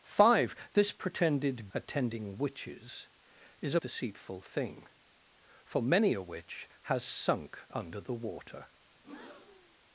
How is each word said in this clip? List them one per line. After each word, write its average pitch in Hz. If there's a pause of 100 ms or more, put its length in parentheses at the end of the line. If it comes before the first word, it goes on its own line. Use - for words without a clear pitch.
Five, 202 (180)
This 208
pretended 139
Attending 113
Witches, 123 (540)
is 143
a 170
deceitful 107
thing; 131 (760)
for -
many 175
a 98
Witch - (160)
has 127
sunk - (100)
under 98
the 120
Water. 85 (1300)